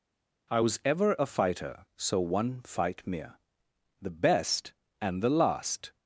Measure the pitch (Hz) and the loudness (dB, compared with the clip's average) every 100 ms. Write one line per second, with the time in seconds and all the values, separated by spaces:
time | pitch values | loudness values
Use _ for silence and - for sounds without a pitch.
0 | _ _ _ _ _ 113 113 - 135 165 | _ _ _ _ _ 2 2 2 0 2
1 | 208 185 139 - 95 90 73 60 - - | 2 2 -2 2 0 0 -8 -10 -20 -8
2 | - 101 87 95 120 127 - - 87 - | -2 0 2 0 -2 -6 -8 -2 -2 -2
3 | - 87 69 - _ _ _ _ _ _ | -6 -6 -8 -16 _ _ _ _ _ _
4 | 95 80 143 139 85 - - _ _ _ | -12 0 2 2 0 -4 -6 _ _ _
5 | 101 90 117 156 135 73 - - - _ | -4 0 2 4 2 0 -6 -8 -10 _